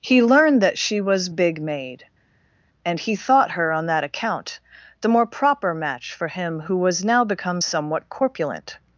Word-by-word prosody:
He 255 Hz, -2 st, +5 dB
learned 270 Hz, 0 st, +6 dB
that -, -, +2 dB
she 210 Hz, -2 st, 0 dB
was 195 Hz, -2 st, 0 dB
big 170 Hz, -2 st, -1 dB
made; 140 Hz, -5 st, -8 dB, 0.8 s
and 175 Hz, -1 st, -2 dB
he 215 Hz, +5 st, -2 dB
thought 265 Hz, +7 st, +3 dB
her 165 Hz, -2 st, -1 dB
on 160 Hz, +1 st, -2 dB
that 160 Hz, -2 st, 0 dB
account 220 Hz, +10 st, -5 dB, 0.4 s
the 215 Hz, -, -1 dB
more 235 Hz, +1 st, +4 dB
proper 275 Hz, -7 st, 0 dB
match 150 Hz, -6 st, -6 dB
for 170 Hz, -, -5 dB
him 165 Hz, -1 st, -6 dB
who 185 Hz, +4 st, -4 dB
was 185 Hz, +1 st, 0 dB
now 240 Hz, +2 st, +4 dB
become 180 Hz, -4 st, -4 dB
somewhat 160 Hz, -2 st, -2 dB
corpulent. 265 Hz, -1 st, -4 dB
185 Hz, 175 wpm, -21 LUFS, 160-230 Hz, 0.8 s, learned